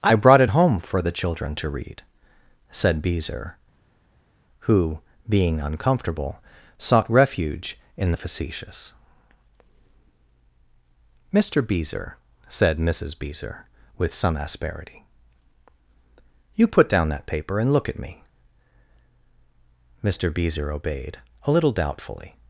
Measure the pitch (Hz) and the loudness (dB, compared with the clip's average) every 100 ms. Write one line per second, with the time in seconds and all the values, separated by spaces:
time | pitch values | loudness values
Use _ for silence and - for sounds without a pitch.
0 | - 113 127 135 123 123 175 98 - 95 | 4 6 8 8 8 4 4 2 -2 -2
1 | 87 - 90 82 71 76 78 69 - - | -2 -2 -4 -2 -6 -6 -6 -6 -10 -16
2 | _ _ _ _ _ _ _ - 95 80 | _ _ _ _ _ _ _ 0 0 0
3 | 90 85 - 62 85 - _ _ _ _ | -2 -2 -4 -6 -12 -16 _ _ _ _
4 | _ _ _ _ _ _ - 104 82 78 | _ _ _ _ _ _ 2 2 2 -4
5 | _ _ - 104 87 80 73 78 131 131 | _ _ 0 2 2 0 -4 -2 0 0
6 | - 76 69 - - - - _ - 113 | -2 -6 -8 -10 -20 -20 -20 _ 2 2
7 | - 117 135 - 78 73 - - _ - | 4 4 4 2 -4 -4 -10 -14 _ -4
8 | 90 85 - - 71 - - - - _ | -2 -2 -4 -4 -6 -8 -12 -12 -14 _
9 | _ _ _ _ _ _ _ _ _ _ | _ _ _ _ _ _ _ _ _ _
10 | _ _ _ _ _ _ _ _ _ _ | _ _ _ _ _ _ _ _ _ _
11 | _ _ _ 196 - 156 120 90 78 50 | _ _ _ 0 2 0 0 -2 -2 -6
12 | 50 - _ _ - - 90 78 82 80 | -10 -16 _ _ -8 2 2 4 0 0
13 | 76 - 71 73 55 - - _ - - | -4 -8 -10 -10 -12 -14 -18 _ -20 -4
14 | 87 - 92 78 73 - 78 80 76 - | -4 0 0 0 -4 -6 -6 -10 -18 -20
15 | _ _ _ _ _ _ _ _ _ _ | _ _ _ _ _ _ _ _ _ _
16 | _ _ _ _ _ - 226 - 151 95 | _ _ _ _ _ 2 4 6 4 2
17 | 78 73 - 78 - 101 123 143 - - | 0 -4 -6 -6 -4 -2 2 0 0 -8
18 | 82 76 _ _ _ _ _ _ _ _ | -12 -16 _ _ _ _ _ _ _ _
19 | _ _ _ _ _ _ _ _ _ _ | _ _ _ _ _ _ _ _ _ _
20 | 104 - 87 85 82 76 73 76 80 69 | -4 -2 -2 0 -2 -2 -4 -6 -6 -6
21 | 65 - _ _ - 160 156 107 73 - | -10 -14 _ _ 0 2 2 0 -4 -6
22 | - 50 - _ | -12 -14 -16 _